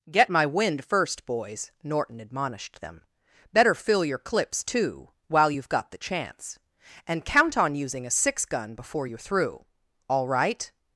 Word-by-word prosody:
"Get 170 Hz, -, +6 dB
my 160 Hz, -3 st, +5 dB
wind 155 Hz, -3 st, 0 dB
first, 200 Hz, -2 st, 0 dB
boys," 110 Hz, -4 st, -6 dB
Norton 150 Hz, -6 st, -3 dB
admonished 130 Hz, +3 st, -7 dB
them. 80 Hz, +2 st, -15 dB, 0.5 s
"Better 230 Hz, +2 st, +7 dB
fill 200 Hz, -6 st, +1 dB
your 135 Hz, -3 st, -3 dB
clips, -, -, -2 dB
too, 65 Hz, -2 st, -2 dB, 0.2 s
while 155 Hz, -1 st, +5 dB
you've 140 Hz, -3 st, -6 dB
got -, -, -1 dB
the -, -, -16 dB
chance. -, -, -7 dB, 0.5 s
And 165 Hz, -1 st, -4 dB
count 290 Hz, 0 st, +5 dB
on 170 Hz, -10 st, +3 dB
using 135 Hz, -3 st, -5 dB
a -, -, -11 dB
six 280 Hz, -, +3 dB
gun 110 Hz, -1 st, -6 dB
before 130 Hz, +4 st, -7 dB
you're 115 Hz, -2 st, -10 dB
through. -, -, -2 dB, 0.4 s
All 130 Hz, 0 st, +1 dB
right? 165 Hz, -, 0 dB
140 Hz, 165 wpm, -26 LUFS, 125-170 Hz, 0.5 s, Better